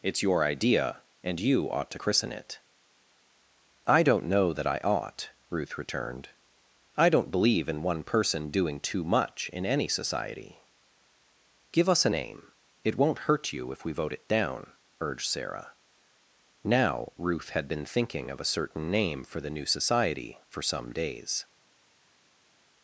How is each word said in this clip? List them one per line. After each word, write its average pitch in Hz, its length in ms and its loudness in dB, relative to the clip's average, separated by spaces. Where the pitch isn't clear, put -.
It's 95 200 0
your 90 200 4
idea, 76 600 2
and 90 160 -2
you 98 300 2
ought 67 220 -2
to - 80 -10
christen - 360 0
it." - 280 -12
"I 156 160 6
don't 120 240 4
know 92 260 4
that - 140 -2
I 69 160 0
ought," 78 480 -2
Ruth 80 260 -4
returned. 64 540 -6
"I 170 140 6
don't 143 220 4
believe 95 360 4
in 76 140 -2
one 82 220 -2
person 80 460 0
doing 78 300 0
too 90 240 -2
much - 480 0
in 92 140 -4
any 117 220 0
society." - 760 -6
"Give 170 180 4
us 175 160 4
a 120 40 6
name. 65 440 -2
It 110 140 0
won't 143 320 2
hurt 151 240 0
you - 180 -6
if - 140 -10
we 82 80 -2
vote 73 200 -2
it - 140 -12
down," 92 460 0
urged 69 300 -4
Sarah. 50 440 -6
Now 95 520 2
Ruth 85 340 -2
had 73 180 -2
been 76 160 -2
thinking 78 460 -4
of 69 100 -10
a 76 100 -2
certain 78 400 -2
name 90 320 0
for - 180 -8
the 73 100 -6
new 73 160 -6
society 76 840 0
for 76 140 -8
some 60 300 -4
days. 65 520 -4